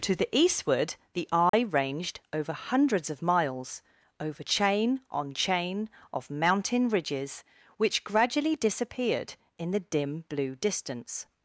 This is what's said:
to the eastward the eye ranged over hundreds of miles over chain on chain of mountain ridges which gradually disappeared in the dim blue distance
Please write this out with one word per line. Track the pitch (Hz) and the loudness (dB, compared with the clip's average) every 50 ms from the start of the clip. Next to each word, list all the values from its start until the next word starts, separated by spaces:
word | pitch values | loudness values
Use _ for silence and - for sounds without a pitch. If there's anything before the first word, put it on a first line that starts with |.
to | - - 185 | 0 -2 0
the | - 175 - | 0 0 0
eastward | - 254 330 359 - - - - 135 120 147 165 - _ _ _ | 4 4 4 4 2 0 0 0 2 2 0 -2 -4 _ _ _
the | _ 175 165 - | _ -6 -2 0
eye | - 170 170 180 202 226 | 2 4 4 4 4 4
ranged | 247 208 160 139 135 135 139 151 175 - - - _ _ | 2 2 2 2 2 2 -4 -6 -6 -8 -10 -12 _ _
over | - 156 151 - 151 | -4 -4 -4 -4 -6
hundreds | - - - 240 269 285 269 220 180 147 - | -8 -6 0 4 4 4 4 4 0 0 -4
of | 151 - | -8 -2
miles | 170 175 180 180 160 135 131 127 127 - - - _ _ _ _ _ _ _ | 0 2 2 4 2 0 -2 -6 -10 -10 -14 -16 _ _ _ _ _ _ _
over | _ 151 156 147 - | _ -6 -6 -6 -8
chain | 147 - - - 208 196 202 208 220 240 262 262 _ _ | -4 -4 0 2 2 2 4 4 2 2 0 -2 _ _
on | - 147 147 139 135 | -6 -4 -4 -4 -4
chain | - - 196 185 180 175 180 185 202 220 214 - - - - - | -2 2 2 2 2 0 -2 -4 -4 -6 -6 -10 -20 -18 -8 -8
of | 131 - - | -8 -6 -6
mountain | 143 147 160 175 185 202 196 - 247 247 247 | -4 2 2 4 4 2 2 0 2 2 2
ridges | 240 220 185 151 - 147 135 139 139 - - - _ _ _ _ _ _ | 4 2 0 0 0 -4 -4 -4 -6 -10 -16 -20 _ _ _ _ _ _
which | _ 214 220 - - _ | _ 0 0 0 -2 _
gradually | - 196 214 233 240 - 294 294 320 320 | 0 2 2 2 4 2 0 0 0 0
disappeared | - - 214 - - 240 - - - 247 226 151 117 - - - _ _ _ _ | 2 0 0 0 0 -6 -6 -4 -4 0 0 0 -2 -4 -8 -14 _ _ _ _
in | - 165 175 | -8 -4 -2
the | 185 208 | -2 -4
dim | 180 _ - 147 143 139 147 165 165 | -4 _ -2 0 0 0 -4 -8 -8
blue | _ 151 143 139 131 135 | _ -4 -2 -2 -4 -4
distance | 131 - 208 196 - - - 127 120 120 - - - - _ _ _ | -2 -2 -2 -2 -2 -6 -8 -10 -10 -10 -10 -12 -12 -12 _ _ _